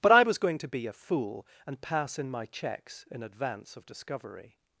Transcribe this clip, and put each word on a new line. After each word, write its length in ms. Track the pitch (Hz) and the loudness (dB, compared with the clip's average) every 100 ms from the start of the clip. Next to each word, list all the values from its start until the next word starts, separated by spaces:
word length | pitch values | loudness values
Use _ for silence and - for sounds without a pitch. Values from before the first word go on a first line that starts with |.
But 100 | 208 | 10
I 120 | 233 | 10
was 140 | 233 196 | 8 2
going 200 | 185 156 | 0 -2
to 80 | 143 | -4
be 200 | 131 113 | -6 -6
a 60 | |
fool 520 | - - 139 104 104 - - - | -10 -2 0 0 -6 -12 -16 -12
and 140 | 135 | -12
pass 360 | - 160 143 - | -2 -2 -2 -6
in 140 | 135 | -6
my 140 | 123 | -6
checks 600 | 113 - 143 107 - - - | -8 -6 -4 -6 -10 -18 -14
in 100 | 120 | -10
advance 560 | 113 104 135 104 - - | -10 -4 -4 -4 -12 -20
of 80 | |
discovery. 720 | - 113 - 139 104 95 120 _ _ _ | -18 -16 -10 -10 -10 -14 -18 _ _ _